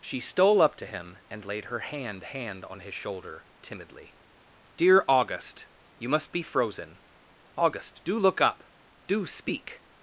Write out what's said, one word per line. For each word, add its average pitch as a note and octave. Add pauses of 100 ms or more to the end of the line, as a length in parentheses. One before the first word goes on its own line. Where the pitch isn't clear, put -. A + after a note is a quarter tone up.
She -
stole G3
up D3+
to G2
him F2+ (100)
and G#2+
laid G2+
her A#2
hand A2
hand G#2
on F#2+
his F#2+
shoulder F2+ (140)
timidly. D#2 (640)
"Dear F#3
August, A#2 (300)
you A#2
must D3
be F3
frozen. G2+ (560)
August, -
do G3+
look F#3+
up! - (460)
do G3+
speak!" - (200)